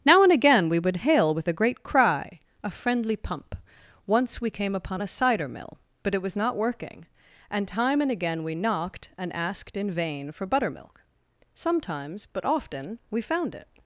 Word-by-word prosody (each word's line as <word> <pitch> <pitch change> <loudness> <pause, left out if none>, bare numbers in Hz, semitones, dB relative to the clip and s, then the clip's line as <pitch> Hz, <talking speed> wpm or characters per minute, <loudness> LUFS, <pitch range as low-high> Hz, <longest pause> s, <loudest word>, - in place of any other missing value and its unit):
Now 335 +7 +10
and 380 - +9
again 275 - +7
we 170 +1 +2
would 185 +1 0
hail 265 - +4
with 160 +1 -5
a 170 - +2
great 225 +8 0
cry 240 - +3 0.2
a 205 - -4
friendly 235 0 -1
pump; - - -9 0.5
once 235 +5 +2
we 230 - -1
came 200 -2 -3
upon 190 0 -5
a 205 - -4
cider 250 +3 +2
mill, - - -13 0.2
but 200 -1 -1
it 195 - -1
was 195 -1 -5
not 220 +3 0
working, 230 +3 -4 0.5
and 205 -1 -2
time 250 +9 +1
and 285 - +1
again 170 -8 -2
we 160 0 -4
knocked 185 -1 -3
and 180 -2 -6
asked 170 +4 -4
in 200 0 -2
vain 155 -5 -4
for 190 +5 -8
buttermilk. 270 +7 -3 0.5
Sometimes, 205 - -3
but 190 - -8
often, 225 - -3
we 225 +2 -1
found 330 +8 -2
it. - - -15
205 Hz, 185 wpm, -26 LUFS, 175-245 Hz, 0.5 s, Now